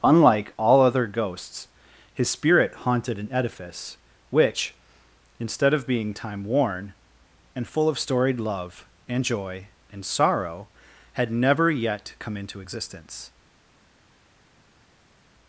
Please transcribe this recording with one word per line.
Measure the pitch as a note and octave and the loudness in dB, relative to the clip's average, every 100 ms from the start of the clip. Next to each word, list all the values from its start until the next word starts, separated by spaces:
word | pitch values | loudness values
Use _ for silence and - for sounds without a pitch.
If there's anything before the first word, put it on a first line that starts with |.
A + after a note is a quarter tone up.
Unlike | B2 E3 C#3+ G#2+ G#2 - | 6 8 8 6 -2 0
all | A2+ C3+ | 6 6
other | C3 B2+ | 6 4
ghosts, | A2+ G2+ G#2 F#2 - - - _ _ - _ | -2 -2 -4 -6 -12 -14 -16 _ _ -20 _
his | - B2 | -4 -2
spirit | - D3+ F3 G#2+ - | 0 4 4 4 0
haunted | B2 B2 A#2+ G2+ | -2 0 -2 -8
an | G#2+ | -4
edifice, | B2+ A#2+ - F2 - - - _ _ _ | -2 -4 -6 -16 -14 -14 -16 _ _ _
which, | C#3 C3 - - _ _ _ _ _ _ _ | 4 4 2 -8 _ _ _ _ _ _ _
instead | A#2 - C#3 | -10 0 2
of | D3 | 2
being | B2+ A#2+ G#2+ | 0 -2 -2
time | G2+ A2 G2+ | -6 -8 -8
worn, | G2+ C3+ A#2+ F2+ G2+ - _ _ _ _ _ | -2 0 0 -2 -10 -16 _ _ _ _ _
and | B2+ A#2+ | -10 -6
full | D#3 D#3 | 0 0
of | C#3 | 0
storied | - B2+ C3 B2 | -2 0 0 0
love, | A2 F#2+ F2+ - - _ - | -4 -6 -8 -14 -20 _ -6
and | B2 | -4
joy, | B2 A2 F#2+ F#2 G2 _ _ | -2 -4 -4 -10 -14 _ _
and | G2+ | -12
sorrow, | G2 - D#3+ D3 F2+ E2+ G2+ _ - - _ | -6 2 2 2 -4 -8 -14 _ -20 -20 _
had | - A#2 | -4 -2
never | A#2 C3 C#3+ E3 | 2 2 4 2
yet | D3 A2+ G#2 - - | 0 -2 -4 -8 -12
come | - G#2 | -8 -8
into | G2 G2+ | -10 -14
existence. | F#2 A2+ - F2 D#2 - - _ _ _ _ _ _ _ _ _ _ _ _ _ _ _ _ _ _ _ _ _ | -12 -10 -10 -14 -16 -16 -16 _ _ _ _ _ _ _ _ _ _ _ _ _ _ _ _ _ _ _ _ _